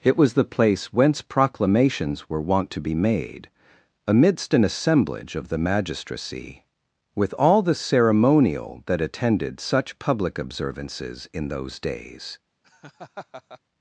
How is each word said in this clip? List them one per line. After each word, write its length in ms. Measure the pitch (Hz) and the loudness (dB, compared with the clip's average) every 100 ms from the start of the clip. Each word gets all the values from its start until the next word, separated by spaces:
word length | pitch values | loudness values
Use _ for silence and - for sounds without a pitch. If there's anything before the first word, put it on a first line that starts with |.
It 140 | 131 131 | 2 4
was 160 | 139 | 4
the 100 | 143 | 4
place 480 | - - 113 95 - | 0 2 2 2 -2
whence 300 | 101 143 147 | 2 2 2
proclamations 1040 | - 135 135 - 98 107 135 - 73 73 - | -4 0 0 2 2 4 2 0 -4 -6 -4
were 140 | 78 | -4
wont 300 | 78 95 87 | 0 0 0
to 100 | 90 | -6
be 140 | 78 | -4
made, 540 | 80 107 104 58 65 - _ _ _ _ _ - | 0 0 0 -4 -14 -20 _ _ _ _ _ 2
amidst 460 | 110 170 160 - | 6 6 2 0
an 120 | 131 | 2
assemblage 680 | 98 - - 156 85 55 - | 2 0 2 2 2 -4 -8
of 140 | 80 64 | -10 -6
the 100 | 80 | -2
magistracy, 1040 | 85 104 87 69 - 60 - 64 62 65 _ _ _ _ _ | 0 0 -2 -8 -10 -12 -10 -12 -14 -20 _ _ _ _ _
with 200 | - 101 - | -4 -4 2
all 240 | 147 208 | 2 4
the 140 | 175 | 2
ceremonial 1040 | 147 - 131 113 107 123 151 117 67 57 62 - | -2 0 2 4 4 6 6 4 0 -10 -14 -4
that 140 | 87 | -2
attended 580 | 78 - 120 98 65 65 | -2 -2 0 0 -2 -8
such 400 | - 131 - - | -2 -2 -2 -8
public 400 | - 117 87 - | -4 -2 -2 -4
observances 880 | 65 64 71 65 71 - 64 62 - | -10 -6 -8 -8 -12 -10 -12 -12 -12
in 160 | 85 73 | -8 -6
those 300 | 71 67 - | -6 -8 -8
days. 600 | 78 58 60 62 - - _ _ _ _ 143 _ 156 - - 131 _ 127 _ _ | -8 -8 -12 -18 -18 -18 _ _ _ _ -20 _ -18 -18 -18 -20 _ -20 _ _